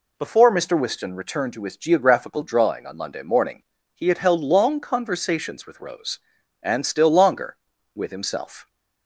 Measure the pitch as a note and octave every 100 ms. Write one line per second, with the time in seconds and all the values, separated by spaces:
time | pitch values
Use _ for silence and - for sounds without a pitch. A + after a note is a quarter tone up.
0 | _ _ D3 A3 A#3 F#3+ - E3 B2 -
1 | G2 F#2 F#2+ D3+ C3 A2+ G2+ - D#3 E3
2 | B2+ B2 - D3+ D3 A#2 G#2+ C2 C2+ D#2+
3 | D2+ C#2+ D2 A#2+ E2+ A#1 _ _ _ _
4 | E3+ F3 F#3 F3 C#3 F#3 A#3+ D4+ - B3
5 | A3+ F3+ - E3 - - - - C#2+ A#1
6 | - - _ _ _ _ F#2+ A#2+ C#3+ -
7 | D#3 E3 F#3+ - - _ _ _ _ G#2
8 | F2+ F#2+ F#2+ - - - - _ _ _